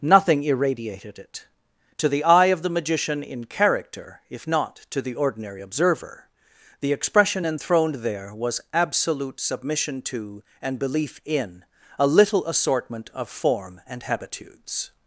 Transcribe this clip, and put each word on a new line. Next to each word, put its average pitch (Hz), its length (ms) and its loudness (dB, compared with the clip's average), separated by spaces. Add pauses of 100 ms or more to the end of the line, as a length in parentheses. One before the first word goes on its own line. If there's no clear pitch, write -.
Nothing 160 400 4
irradiated 117 760 -2
it; - 260 -18 (520)
to 151 120 0
the 143 140 0
eye 175 240 8
of 180 160 2
the 180 80 -2
magician 156 500 -2
in 127 240 -10
character, 113 760 -2 (100)
if 120 160 -10
not 151 420 -2
to - 100 -2
the 127 140 -4
ordinary 110 480 -4
observer, 120 720 -2 (500)
the 143 140 0
expression 190 520 2
enthroned 160 520 0
there 104 380 -4
was 120 280 -4 (100)
absolute 147 680 -2
submission 135 640 -4
to 104 400 -8 (180)
and 135 160 -4
belief 135 480 -2
in 110 400 -4 (320)
a 139 80 4
little 190 400 4
assortment 127 680 -2
of 127 140 -6
form 95 600 -2
and 123 160 -12
habitudes. - 880 -8 (140)